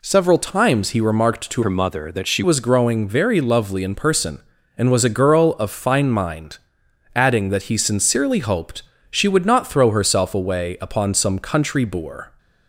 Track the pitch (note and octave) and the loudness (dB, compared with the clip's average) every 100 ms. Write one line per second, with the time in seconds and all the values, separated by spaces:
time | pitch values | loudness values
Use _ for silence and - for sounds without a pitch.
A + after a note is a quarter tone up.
0 | - G3 F3+ E3 - F#3+ - A#2 F#2+ A2+ | 2 2 4 2 2 0 2 2 0 0
1 | A2 A2 A2+ A2 - - A2 F#2 F#2 D#2+ | 0 2 0 0 -6 -2 0 0 -2 -4
2 | D#2 F2+ F#2+ - F#3+ C#3+ A#2 B2+ A#2+ A2+ | -8 -8 -4 0 0 0 2 2 2 0
3 | G2+ A#2+ A3 G3+ B2 A#2 G#2 F#2+ F#2 G2 | -2 0 0 0 2 0 0 -4 -4 -2
4 | D3+ D#3 E2 C#2+ _ _ _ - B2 B2 | -2 0 -4 -8 _ _ _ 0 2 4
5 | A#2+ G#2+ C#3 D#3+ E3 - G#2+ - B2+ C3+ | 2 2 4 6 4 0 -6 -4 -2 0
6 | C#3+ G#2+ F2+ D#2+ D#2 - _ _ _ _ | 2 0 -2 -8 -14 -20 _ _ _ _
7 | _ A#2+ C3 A#2 G2 G2 - A2 - G#2 | _ 0 2 2 0 -2 -2 -4 -2 -2
8 | - A#3+ C#4 A#3+ A2+ F2+ E2 - - _ | 0 0 0 -2 0 -4 -4 -16 -18 _
9 | _ - G3+ F#3+ F#3 B3 - D3 A#2+ G#2 | _ -2 2 2 2 0 0 2 4 4
10 | G2 G2+ F#2 G2+ F#2 F2+ F2 F#2 F#2+ G#2+ | 2 0 0 -2 -2 -2 -4 -8 -6 -2
11 | G2+ F#2+ G#2 F#2+ - D#3 C#3+ C#3+ A#2 F2+ | 0 0 -2 -4 -2 -2 0 -2 -2 -4
12 | D2+ - - _ _ _ | -10 -14 -18 _ _ _